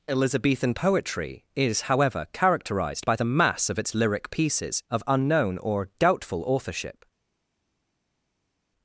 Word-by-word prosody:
Elizabethan 135 -2 +1
poetry 120 - -1
is, 130 -6 +1
however, 135 0 +1
characterized 150 - 0
by 115 -1 +2
the 120 - -2
mass 150 +9 +3
of - - -3
its 110 - -3
lyric 110 -2 0
pieces 155 -2 -1
of 115 -2 -2
unknown 135 -6 +2
or 100 -2 -3
doubtful 85 - +2
authorship. 130 0 -4
130 Hz, 115 wpm, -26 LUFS, 110-140 Hz, -, mass